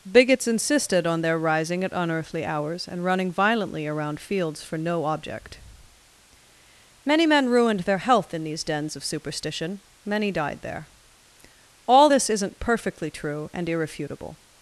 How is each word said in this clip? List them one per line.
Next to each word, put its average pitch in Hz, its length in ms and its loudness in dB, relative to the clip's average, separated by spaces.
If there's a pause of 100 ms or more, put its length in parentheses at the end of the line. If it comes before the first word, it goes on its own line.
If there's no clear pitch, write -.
Bigots 247 380 6
insisted 226 580 2
on 165 160 0
their 165 160 0
rising 160 460 0
at 185 100 -4
unearthly 165 500 -4
hours 160 440 -6
and 175 160 -8
running 185 280 0
violently 196 540 0
around 151 340 -4
fields 170 440 -4
for - 140 -8
no 165 280 -2
object. 151 540 -8 (1500)
Many 311 220 4
men 285 220 4
ruined 233 320 4
their 196 180 0
health 214 340 2
in 160 100 -6
these 156 200 -6
dens 151 320 -4
of 139 80 -12
superstition, 160 760 -6 (260)
many 208 260 0
died 160 300 -4
there. - 260 -10 (1000)
All 277 220 10
this 277 240 4
isn't 202 300 -2
perfectly 202 500 -2
true 151 420 -8
and 175 160 -4
irrefutable. 156 720 -6 (240)